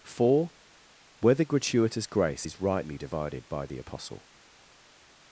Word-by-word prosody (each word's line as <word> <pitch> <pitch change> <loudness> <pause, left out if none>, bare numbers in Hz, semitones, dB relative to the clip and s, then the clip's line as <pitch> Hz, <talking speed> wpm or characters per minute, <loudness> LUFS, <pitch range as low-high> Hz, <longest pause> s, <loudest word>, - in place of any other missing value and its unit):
Four 140 +8 +3 0.7
Whether 130 +8 +6
Gratuitous 120 -6 +2
Grace - - 0
Is - - -8
Rightly 95 -7 -1
Divided 75 -5 -7
by 70 -2 -6
the 65 -1 -11
Apostle? 65 - -11
110 Hz, 115 wpm, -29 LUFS, -, 0.7 s, Whether